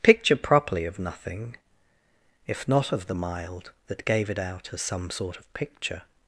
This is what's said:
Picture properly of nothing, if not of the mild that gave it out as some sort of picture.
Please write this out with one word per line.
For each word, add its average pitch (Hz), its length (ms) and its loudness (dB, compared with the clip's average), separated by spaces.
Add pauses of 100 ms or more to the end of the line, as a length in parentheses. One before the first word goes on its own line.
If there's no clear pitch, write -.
Picture 226 320 8
properly 110 500 2
of 85 120 -8
nothing, 95 600 -8 (880)
if - 200 -4
not 135 240 4
of 98 160 -4
the 95 80 -4
mild 87 600 -6 (160)
that - 160 -8
gave 110 240 2
it 101 100 -2
out 92 340 -6
as 85 80 -8
some 90 300 -4
sort 90 260 -6
of - 160 -20
picture. - 500 -8 (240)